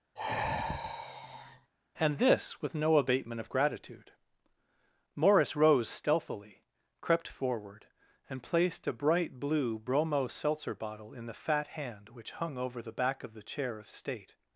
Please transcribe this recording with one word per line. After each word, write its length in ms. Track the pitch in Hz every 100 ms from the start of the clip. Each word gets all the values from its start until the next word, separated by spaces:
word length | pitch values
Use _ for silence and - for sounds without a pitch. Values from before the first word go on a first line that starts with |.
| _ - - - - - - - - - - - - - - - _ _ _ -
And 200 | 156 147
this 420 | 247 113 - -
with 140 | 135
no 240 | 151 156 156
abatement 420 | 127 131 120 117
of 80 | -
gratitude. 640 | 131 143 117 - 104 - _ _ _ _ _ _ _ _ _ _
Morris 420 | - 170 202 143 147
rose 320 | 156 139 113
stealthily, 760 | - - 156 - 107 104 - _ _ _ _
crept 260 | - 165 -
forward, 600 | - 127 117 104 104 - _ _ _ _
and 140 | 131
placed 440 | - 170 175 - -
a 60 |
bright 480 | 117 143 170 165 131
blue 380 | 143 156 123 110
bromo 480 | 110 135 160 147 127
seltzer 480 | - 151 151 -
bottle 400 | 110 107 107 107
in 100 | 120
the 100 | 117
fat 340 | 110 - 151 147
hand 420 | - 135 104 104
which 220 | 123 -
hung 260 | - 170 127
over 240 | 127 123
the 100 | 110
back 320 | - 127 131
of 80 | 120
the 100 | 107
chair 360 | - - 131 107
of 100 | 104
state. 480 | - - 120 95 - _